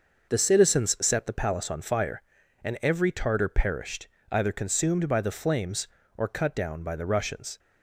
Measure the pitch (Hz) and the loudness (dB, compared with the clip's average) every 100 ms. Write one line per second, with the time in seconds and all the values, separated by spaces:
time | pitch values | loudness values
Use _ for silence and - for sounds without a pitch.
0 | _ _ _ 117 - 196 196 147 110 - | _ _ _ 0 4 8 8 6 0 0
1 | - 117 - - 110 90 - 76 - 117 | 0 0 -2 -2 -2 -2 -4 -8 -2 0
2 | 80 58 _ _ _ _ 104 117 139 165 | 0 -4 _ _ _ _ -8 -2 -2 2
3 | 180 - 123 110 101 - 101 71 - - | 0 0 0 2 2 2 2 -2 -8 -12
4 | - _ _ 107 104 - 98 - 160 175 | -14 _ _ -2 0 -4 -4 0 0 0
5 | 165 117 104 - 160 147 90 101 - _ | 0 0 0 -2 -2 -2 -2 -6 -8 _
6 | _ - 113 - 156 - 85 78 82 82 | _ -6 -6 -2 -2 -2 -4 -4 -6 -4
7 | 85 104 - - - - _ _ | 0 0 -2 -10 -14 -16 _ _